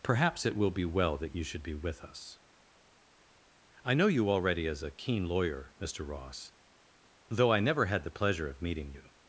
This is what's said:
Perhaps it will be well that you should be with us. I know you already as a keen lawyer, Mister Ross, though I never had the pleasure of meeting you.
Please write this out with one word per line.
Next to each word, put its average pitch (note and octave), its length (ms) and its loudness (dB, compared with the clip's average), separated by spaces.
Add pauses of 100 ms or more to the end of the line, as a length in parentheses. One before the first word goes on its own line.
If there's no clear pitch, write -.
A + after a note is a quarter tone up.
Perhaps C#3 440 0
it G#2+ 100 0
will G#2 140 2
be F2+ 140 -2
well E2 320 2
that D#2+ 180 -6
you E2+ 80 -2
should D2+ 200 -8
be D#2 120 -6
with D#2 280 -6
us. - 360 -18 (1500)
I B2+ 80 2
know E3 140 4
you A#2+ 220 4
already F2+ 380 2
as D2+ 160 -4
a D2+ 80 -6
keen G#2 360 -2
lawyer, E2+ 520 0
Mister - 240 -8
Ross, C#2 500 -10 (760)
though A#2 240 6
I G#2+ 60 6
never C3 260 2
had F#2 180 0
the - 140 -10
pleasure E2+ 320 0
of C#2 120 -12
meeting D#2+ 320 -4
you. C#2 180 -18 (180)